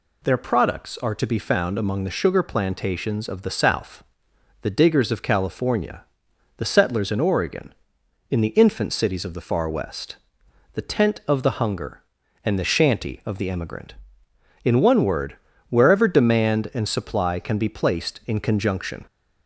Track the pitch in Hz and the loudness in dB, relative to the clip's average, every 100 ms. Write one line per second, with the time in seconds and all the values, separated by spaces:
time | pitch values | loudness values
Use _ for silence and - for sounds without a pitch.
0 | _ _ - 127 - 247 233 - - - | _ _ -2 -2 0 2 2 -2 -12 -6
1 | 120 107 113 110 - 110 87 101 104 98 | -4 -2 -2 -2 0 0 0 -2 -2 -2
2 | 95 - 185 185 - 113 95 95 101 87 | -4 0 0 2 0 -2 -2 -2 -4 -4
3 | 110 107 110 98 95 - 139 82 - - | -4 -6 -6 -8 -8 0 0 0 -8 -20
4 | _ _ _ _ _ _ 107 104 165 156 | _ _ _ _ _ _ -4 4 4 4
5 | 113 113 - 104 95 - 127 117 76 85 | 0 -2 0 0 0 -4 -4 -2 -6 -12
6 | _ _ _ _ _ _ 117 - - 117 | _ _ _ _ _ _ 2 2 2 0
7 | 98 107 175 147 85 - - _ _ _ | -2 -2 0 0 -2 -8 -14 _ _ _
8 | _ _ _ 123 110 214 220 - 101 - | _ _ _ 0 2 6 4 4 -6 -2
9 | 107 92 92 85 - 90 80 78 - - | -2 -2 -6 -10 -4 -4 -2 -4 -8 -12
10 | - - _ _ _ _ _ - - - | -16 -18 _ _ _ _ _ -12 -8 0
11 | 208 208 - 139 131 - 110 92 73 - | 0 0 -2 0 0 0 -2 -2 -8 -12
12 | _ _ _ _ 110 95 90 - 156 107 | _ _ _ _ -2 -2 0 2 2 2
13 | - - - 98 92 90 82 - - - | -4 -10 -10 -6 -4 -4 -6 -10 -14 -20
14 | - _ _ _ _ _ 127 120 202 254 | -20 _ _ _ _ _ 2 4 4 4
15 | 107 80 69 - _ _ _ 120 135 196 | 2 -2 -4 -10 _ _ _ 4 6 6
16 | 220 160 117 113 110 110 107 123 104 - | 4 4 4 4 4 0 -2 -4 -2 -4
17 | - 107 90 90 - 107 110 - 147 85 | -2 -2 0 -2 -4 -2 -2 0 0 0
18 | - - - 107 - 107 101 95 - - | -6 -10 -6 -2 0 0 0 -2 -6 -12
19 | - _ _ _ | -16 _ _ _